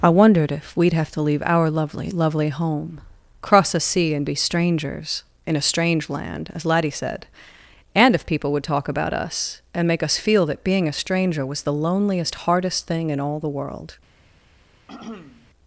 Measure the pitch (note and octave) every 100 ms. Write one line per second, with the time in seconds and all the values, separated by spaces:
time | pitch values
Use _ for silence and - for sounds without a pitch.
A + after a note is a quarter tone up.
0 | F3 E3+ A3 F3+ D3 C#3+ - - F3 E3
1 | D#3 - D3+ D3 - E3+ D#3+ D#3 D3+ -
2 | - F3+ D#3+ D#3 D3+ C#3 E3 D3+ D#3+ D#3+
3 | - - _ - - G3+ - E3+ - F#3
4 | E3 D3 D3 C#3+ - E3+ F3 E3 C#3+ C#3
5 | D#3 - _ _ - D3+ - - E3+ D#3+
6 | - E3+ - D#3+ D#3+ D#3+ E3 E3 D#3 -
7 | C3 - - - - - - - _ F#3
8 | B3 F3+ - D3+ C#3+ C#3+ C#3 C#3+ C#3+ D3+
9 | D#3 - D#3+ - - - _ F3 E3+ E3
10 | D3+ - - G#3+ D#3 C#3 F#3 F#3+ D#3+ C#3+
11 | - F#3 F#3 D#3 C3 C#3+ - D3 D#3+ F#3+
12 | G3+ F#3 D#3+ - - F3+ F3+ - - E3
13 | D#3+ C#3+ C#3+ D3+ D3+ C#3+ C#3 - D#3 -
14 | _ _ _ _ _ _ _ _ - -
15 | A3 G#3 D3 A#2 A#2 _